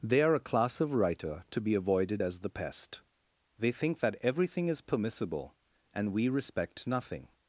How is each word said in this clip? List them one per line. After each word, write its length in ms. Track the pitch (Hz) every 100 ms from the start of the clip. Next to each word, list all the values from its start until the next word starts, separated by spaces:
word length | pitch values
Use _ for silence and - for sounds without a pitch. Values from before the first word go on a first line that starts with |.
They 180 | 113 127
are 120 | 156
a 60 | 151
class 420 | - 117 120 -
of 140 | 156
writer 480 | 131 90 85 82 76 -
to 100 | 120
be 140 | 107
avoided 480 | 101 92 95 95 104
as 180 | 92 90
the 100 | 95
pest. 520 | - 78 - - - _ _ _ _ _ -
They 140 | 117
think 280 | 120 156 170
that 180 | 113 101
everything 460 | 123 143 180 - 175
is 140 | 156
permissible 760 | - 127 110 - 95 78 65 _ _ _ _
and 200 | 104 104
we 160 | 101 123
respect 560 | 135 - - 87 - -
nothing. 440 | 127 - 73 - _